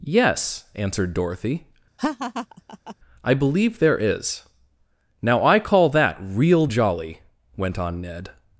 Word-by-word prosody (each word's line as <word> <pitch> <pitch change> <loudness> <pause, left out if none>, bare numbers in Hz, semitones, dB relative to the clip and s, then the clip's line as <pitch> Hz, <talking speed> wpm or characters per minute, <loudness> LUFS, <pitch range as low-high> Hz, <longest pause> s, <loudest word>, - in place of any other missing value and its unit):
"Yes," - - +1
answered 95 -3 -4
Dorothy. 95 - -5 1.6
"I 125 +2 +3
believe 180 - 0
there 160 -1 +4
is." 110 - -2 0.8
"Now 120 +2 +2
I 210 - +7
call 190 -7 +4
that 155 +1 +3
real 150 - +3
jolly," 100 - -2 0.3
went 95 -1 -4
on 85 0 -5
Ned. 90 +2 -12
110 Hz, 110 wpm, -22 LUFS, -, 1.6 s, I